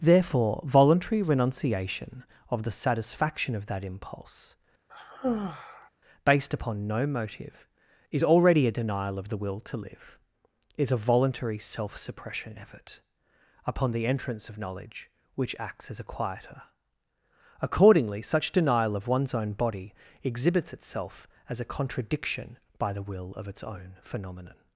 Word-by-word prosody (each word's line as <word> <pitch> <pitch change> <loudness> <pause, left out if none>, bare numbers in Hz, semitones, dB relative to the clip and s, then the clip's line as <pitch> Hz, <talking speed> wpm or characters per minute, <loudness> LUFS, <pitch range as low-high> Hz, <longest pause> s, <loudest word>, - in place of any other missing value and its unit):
Therefore 160 - +5
voluntary 160 - +6
renunciation 125 - -1 0.3
of 120 -3 -2
the 115 - -3
satisfaction 125 +6 0
of 105 -2 -6
that 95 0 -5
impulse, 95 0 -12 1.7
based 140 0 +5
upon 105 -3 -4
no 110 +6 0
motive, 115 -7 -7 0.4
is - - +1
already 165 -5 +7
a - - 0
denial 100 -3 -3
of 100 +2 -9
the 110 - -3
will 100 +1 -5
to - - -7
live, 100 -3 -15 0.6
is 145 -3 0
a 125 - +3
voluntary 120 -1 +2
self 105 0 -1
suppression - - -7
effort, - - -16 0.7
upon 130 -3 -1
the 115 0 -1
entrance 120 -4 -2
of 110 -2 -13
knowledge 95 -3 -10 0.2
which - - -2
acts - - -8
as - - -8
a - - -8
quieter. - - -7 1.0
Accordingly 140 - +6
such 155 -1 +1
denial 120 - +3
of 100 - -5
one's 130 +1 +1
own 105 -2 -2
body 100 -3 -3 0.3
exhibits 140 +8 +1
itself - - -6 0.2
as 125 -1 -4
a 120 - -4
contradiction 135 0 -4 0.2
by 100 - 0
the 100 0 -7
will 95 -2 -9
of 105 -2 -10
its 100 - -9
own 95 -3 -12
phenomenon. 90 -2 -10
115 Hz, 140 wpm, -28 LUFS, 100-135 Hz, 1.7 s, already